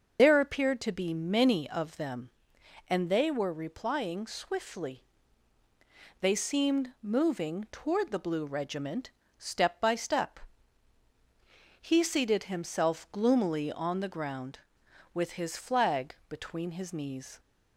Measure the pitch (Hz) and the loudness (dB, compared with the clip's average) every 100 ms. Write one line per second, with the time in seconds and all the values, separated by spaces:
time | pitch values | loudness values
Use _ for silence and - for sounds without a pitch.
0 | _ - 277 294 285 - 269 262 - 190 | _ 8 8 8 4 0 0 0 -4 -4
1 | 175 165 165 214 254 190 143 - 156 - | -4 -2 0 4 4 4 -2 -6 -6 -6
2 | 143 123 123 _ _ _ - - _ 180 | -8 -8 -12 _ _ _ -20 -20 _ -2
3 | 175 202 311 269 190 160 160 - 226 285 | 2 2 2 0 -2 -2 -8 -6 -4 -2
4 | 196 175 220 - - 381 - 202 147 131 | -4 -6 -8 -12 -6 -6 -6 -8 -8 -8
5 | _ _ _ _ _ _ _ _ _ - | _ _ _ _ _ _ _ _ _ -20
6 | - _ 190 214 - 285 277 277 254 - | -20 _ 0 0 0 0 2 0 -2 -10
7 | 208 233 330 233 156 175 214 - 302 370 | -2 2 2 0 -4 -6 -10 -8 -2 -2
8 | 381 196 170 160 147 139 147 151 139 196 | 0 -4 -2 -4 -2 -6 -4 -6 -4 -6
9 | - _ _ _ - - 175 - 220 233 | -8 _ _ _ -12 2 2 4 0 0
10 | - 285 - - - _ _ _ _ _ | 0 0 0 -8 -20 _ _ _ _ _
11 | _ _ _ _ _ - _ _ - 330 | _ _ _ _ _ -20 _ _ 2 2
12 | 330 302 233 208 - 180 170 - 165 160 | 4 0 2 0 0 -6 -4 2 2 0
13 | - 202 226 254 185 156 151 - 165 185 | -8 0 4 4 4 0 -2 -2 -2 -2
14 | 196 165 147 135 131 - _ _ _ - | -4 -4 -6 -6 -8 -12 _ _ _ -20
15 | - 175 170 - 165 - - 254 214 143 | -8 -4 -4 -4 -6 -8 -2 2 2 2
16 | 135 - _ 151 - 165 175 170 180 160 | -4 -14 _ -14 -8 -6 -6 -6 -8 -6
17 | 143 131 - - _ _ _ | -6 -8 -12 -20 _ _ _